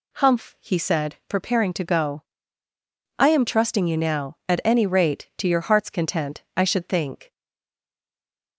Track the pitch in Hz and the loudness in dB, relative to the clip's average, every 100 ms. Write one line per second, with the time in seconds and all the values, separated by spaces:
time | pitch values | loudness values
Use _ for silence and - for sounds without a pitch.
0 | _ - 269 247 - _ - 175 - 160 | _ 0 2 2 -4 _ -4 -4 0 -2
1 | 151 - _ 190 - 240 196 - 175 170 | -2 -8 _ -6 -2 0 0 -4 0 0
2 | 147 147 _ _ _ _ _ _ _ _ | 0 -6 _ _ _ _ _ _ _ _
3 | _ - 294 311 240 220 226 202 175 160 | _ 0 2 4 2 0 0 0 0 0
4 | 160 151 139 - - 175 214 240 202 185 | -2 -2 -4 -10 -4 -2 2 2 2 2
5 | 165 - - - 180 170 - 214 - - | 2 -2 -10 -4 0 0 2 0 0 -4
6 | 160 170 143 151 _ - 185 185 - 180 | -4 -4 -6 -10 _ -2 0 -2 -2 -2
7 | 143 - - _ _ _ _ _ _ _ | -2 -8 -18 _ _ _ _ _ _ _
8 | _ _ _ _ _ | _ _ _ _ _